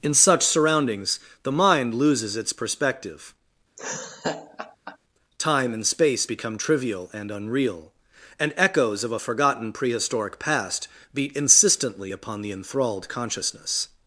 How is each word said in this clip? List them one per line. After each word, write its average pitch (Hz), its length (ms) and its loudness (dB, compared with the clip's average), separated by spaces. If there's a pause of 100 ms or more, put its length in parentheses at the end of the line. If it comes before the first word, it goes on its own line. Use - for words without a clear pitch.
In 147 120 0
such 175 280 6
surroundings 147 760 2 (240)
the 135 80 -2
mind 147 420 4
loses 117 420 2
its 113 180 -4
perspective; 110 840 -4 (2000)
time 135 360 0
and 110 140 -4
space 143 380 2
become 110 340 -6
trivial 113 560 -2
and 104 160 -10
unreal, 104 640 -4 (480)
and 151 180 -2
echoes 131 460 2
of 117 80 -4
a 113 80 -4
forgotten 117 560 0
prehistoric 113 680 -2
past 123 480 -2 (260)
beat 139 220 -4
insistently 127 760 2
upon 104 320 -8
the 104 80 -6
enthralled 101 580 -4
consciousness. - 760 -6 (200)